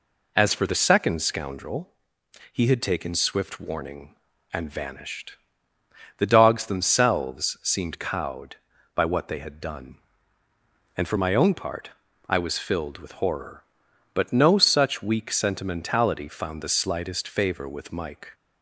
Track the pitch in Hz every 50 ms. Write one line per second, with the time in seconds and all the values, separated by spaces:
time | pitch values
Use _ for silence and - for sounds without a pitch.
0 | _ _ _ _ _ _ _ - - - - - 101 87 92 - - - 180 208
1 | - 123 87 80 - - - - 76 69 69 67 67 69 90 143 180 _ _ _
2 | _ _ _ _ _ _ - - - - _ - 120 120 131 120 - 101 90 82
3 | - 87 87 - - - - 98 95 - - - 85 87 82 80 69 69 71 71
4 | 71 71 _ _ _ _ _ _ _ _ - 85 82 76 71 76 73 69 65 62
5 | 67 - - - - - - _ _ _ _ _ _ _ _ _ _ _ _ -
6 | - - _ _ 101 98 113 113 113 113 113 110 - - 101 92 87 - - -
7 | 123 123 98 78 67 65 67 71 73 - - _ - - - 98 90 82 78 -
8 | - - - 90 78 69 65 65 71 71 - _ _ _ _ _ _ _ _ -
9 | 82 82 87 85 - - 82 73 76 78 73 76 78 80 76 71 65 65 - -
10 | _ _ _ _ _ _ _ _ _ _ _ _ _ _ _ _ _ _ _ -
11 | 90 - - 107 92 92 95 113 156 202 180 - - 69 69 - - - - _
12 | _ _ _ _ _ - 92 90 87 82 - - - - 101 87 78 73 69 -
13 | - - - - 95 92 78 69 67 - - - _ _ _ _ _ _ _ _
14 | _ _ _ - - - 127 123 139 160 196 202 - - - 147 139 - - -
15 | - 101 113 113 - - - - - 101 98 - 98 95 87 85 85 - - 117
16 | 120 104 82 - 73 73 - - 85 80 78 78 76 85 - - - 95 87 85
17 | 87 92 87 - - - - - 101 92 87 - 71 69 71 73 - - 80 87
18 | 82 76 73 _ - - - _ _ _ _ _